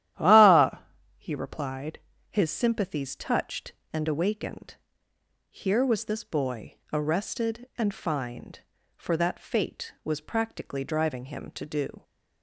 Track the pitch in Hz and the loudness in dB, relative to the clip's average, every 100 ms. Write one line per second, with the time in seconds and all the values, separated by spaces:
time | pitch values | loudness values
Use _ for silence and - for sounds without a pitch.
0 | _ - 160 220 208 165 139 - - - | _ -2 6 10 10 10 6 0 -20 -20
1 | _ _ - 147 143 - 139 135 147 - | _ _ -8 -6 -6 -6 -6 -6 -10 -12
2 | _ _ _ 214 160 - 233 226 190 151 | _ _ _ 0 0 2 0 0 -2 -4
3 | 139 - - 247 - - - _ _ 160 | -6 -8 -2 -2 -2 -12 -12 _ _ -4
4 | 156 147 190 208 98 - - - _ _ | -2 0 -2 -2 -8 -10 -16 -20 _ _
5 | _ _ _ _ _ - 190 214 262 214 | _ _ _ _ _ -6 0 0 2 0
6 | - 220 - 151 131 120 139 - _ 151 | -2 -6 -2 -2 -2 -4 -10 -18 _ -2
7 | 147 175 - - 226 226 240 - 208 - | 0 -2 -4 -4 -4 -4 -12 -2 -2 -2
8 | - 147 123 120 - - _ _ _ _ | -4 -2 -4 -10 -14 -18 _ _ _ _
9 | - 165 170 - - 226 170 - - - | -4 0 0 -2 -4 -2 -2 -6 -16 -10
10 | - 151 - 226 220 - - 139 139 156 | -4 -4 -2 -4 -4 -6 -8 -6 -2 0
11 | 160 127 127 139 - - 151 151 139 - | 0 -2 -10 -10 -10 -10 -6 -4 -4 -8
12 | _ _ _ _ | _ _ _ _